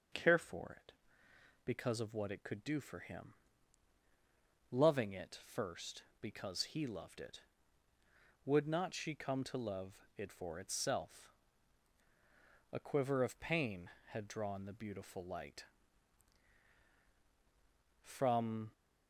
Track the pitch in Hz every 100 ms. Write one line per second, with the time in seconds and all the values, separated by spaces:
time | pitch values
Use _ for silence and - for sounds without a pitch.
0 | _ - 170 170 - 175 - - - -
1 | - - - - - _ - 120 127 117
2 | 107 110 101 98 - 104 - 151 - 87
3 | - 90 110 - _ _ _ - _ _
4 | _ _ _ _ _ _ _ 123 156 139
5 | 104 95 85 - - - 98 80 - -
6 | - _ 110 - 104 90 - 160 139 90
7 | - - 67 - - _ _ _ _ _
8 | _ - - _ - 147 143 160 180 -
9 | - 151 - 131 127 135 110 95 95 -
10 | - - 98 - 90 82 98 - - 113
11 | 82 - - _ _ _ _ _ _ _
12 | _ _ - - - - _ - - 147
13 | 135 135 120 - - 165 127 92 87 -
14 | - 117 104 110 101 98 98 98 107 98
15 | - 98 90 87 73 - - _ _ _
16 | _ _ - _ - - - - - -
17 | - _ _ _ _ _ - _ _ _
18 | - - 131 120 113 110 110 _ _ _